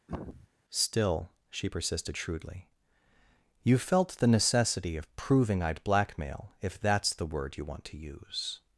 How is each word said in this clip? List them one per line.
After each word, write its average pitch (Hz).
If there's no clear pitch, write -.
"Still," 90
she -
persisted -
shrewdly, 82
"you 123
felt 180
the 120
necessity 107
of -
proving 107
I'd 80
blackmail 98
if 95
that's 101
the 87
word 71
you 76
want 73
to -
use." -